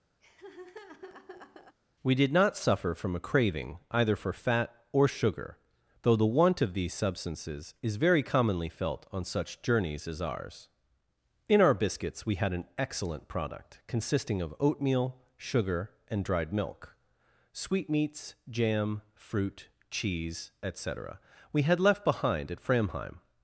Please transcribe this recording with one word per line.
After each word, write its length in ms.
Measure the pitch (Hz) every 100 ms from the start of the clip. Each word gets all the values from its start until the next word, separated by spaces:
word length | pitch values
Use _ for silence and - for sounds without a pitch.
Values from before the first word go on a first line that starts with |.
| _ _ _ _ 392 330 359 392 392 302 370 349 - 349 285 - - _ _ _
We 120 | 131
did 180 | 131 139
not 240 | 160 202 -
suffer 380 | - 98 90
from 220 | 82 101 90
a 40 |
craving 580 | - 143 110 78 64 80 _
either 240 | 117 110
for 200 | 101 92
fat 420 | - - 117 113 _ _
or 160 | 139 139
sugar, 500 | - 113 - - - _ _ _ _
though 120 | 120
the 120 | 113 110
want 340 | 123 175 180
of 140 | 104
these 180 | 87 87
substances 800 | - 101 87 90 76 - 73 73 _
is 140 | 113 104
very 260 | 165 170
commonly 460 | 123 139 117 90 82
felt 380 | - 85 - -
on 120 | 95
such 380 | 90 101 82 -
journeys 440 | - 117 85 73 -
as 140 | 80
ours. 480 | 82 62 50 - - _ _ _ _ _ _ _ -
In 140 | 208
our 140 | 175
biscuits 500 | 101 98 - 85 -
we 100 | -
had 180 | 92 101
an 140 | 90 - -
excellent 520 | 135 - 90 76 -
product, 520 | 90 76 - - - -
consisting 540 | 117 - 139 - 98
of 140 | 82 -
oatmeal, 640 | 143 - 139 127 127 127 _ _
sugar, 560 | - 123 95 87 95 _ _
and 160 | 104
dried 280 | 95 90 80
milk. 440 | 104 85 - - _ _ _ _ _ _
Sweetmeats, 840 | - - 190 - 151 151 - - - -
jam, 500 | 113 113 107 107 107 _
fruit, 540 | _ - 110 98 - - _ _
cheese, 640 | - 104 85 82 82 - _
et 160 | 98 -
cetera, 440 | 90 64 50 - _ - -
we 100 | 151
had 160 | 143 175
left 240 | 190 196
behind 480 | - 131 131 82 69
at 100 | 85
Framheim. 580 | - 123 101 76 50 78 _ _